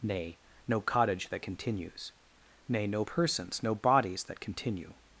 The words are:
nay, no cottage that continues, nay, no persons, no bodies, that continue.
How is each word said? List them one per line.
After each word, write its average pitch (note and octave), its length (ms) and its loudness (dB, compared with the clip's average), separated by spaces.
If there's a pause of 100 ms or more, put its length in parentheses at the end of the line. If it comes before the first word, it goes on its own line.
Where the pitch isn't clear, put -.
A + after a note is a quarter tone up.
nay, F2+ 360 -2 (300)
no A2+ 140 2
cottage G#2+ 480 2
that F#2 140 -6
continues, - 680 -6 (560)
nay, A2 180 0
no G#2+ 180 0
persons, C3 640 0
no A2 120 2
bodies, A2+ 500 4
that - 160 -12
continue. G2 540 -6 (260)